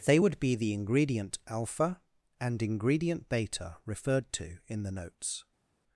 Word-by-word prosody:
They 145 +3 +9
would 200 +4 +6
be 130 -3 +3
the 110 -2 0
Ingredient 110 -1 +2
Alpha 135 - -1 0.4
and 120 -2 -2
Ingredient 135 +11 +1
Beta 90 -8 -2
referred 135 +4 0
to 85 +2 -4
in 110 -2 -4
the 95 - -4
notes. 90 -3 -5
115 Hz, 140 wpm, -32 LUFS, 105-140 Hz, 0.4 s, They